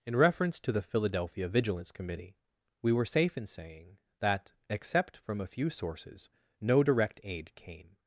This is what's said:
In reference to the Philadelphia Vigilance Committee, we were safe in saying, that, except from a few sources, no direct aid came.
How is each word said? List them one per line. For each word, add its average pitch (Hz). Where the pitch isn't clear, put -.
In 120
reference 170
to -
the 104
Philadelphia 95
Vigilance 98
Committee, 90
we 117
were 120
safe 165
in 113
saying, 82
that, 101
except -
from 104
a 92
few 143
sources, -
no 127
direct 120
aid 101
came. 85